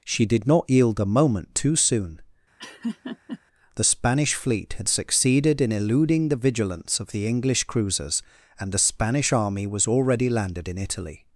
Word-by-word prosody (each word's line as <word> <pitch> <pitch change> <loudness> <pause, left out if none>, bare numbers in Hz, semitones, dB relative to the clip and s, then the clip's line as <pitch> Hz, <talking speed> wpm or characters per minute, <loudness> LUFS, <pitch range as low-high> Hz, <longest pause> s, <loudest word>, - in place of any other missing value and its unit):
She 115 - 0
did 115 +2 -1
not 160 0 +3
yield 125 -4 +3
a 105 - 0
moment 110 - 0
too 145 +3 +1
soon. 100 - +1 1.5
The - - -3
Spanish 135 +3 +3
fleet 115 -7 -4
had - - -9
succeeded 140 +3 +3
in 120 -5 0
eluding 150 +10 +1
the 145 - 0
vigilance 115 -9 -2
of - - -12
the 105 0 -5
English 120 +1 0
cruisers, 90 -9 -2 0.4
and 95 -1 -8
the 100 - -4
Spanish 120 +9 +2
army 100 -5 -1
was 100 0 0
already 125 +1 +1
landed 95 -7 -4
in 90 +1 -9
Italy. 95 -3 -8
115 Hz, 160 wpm, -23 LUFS, 100-135 Hz, 1.5 s, not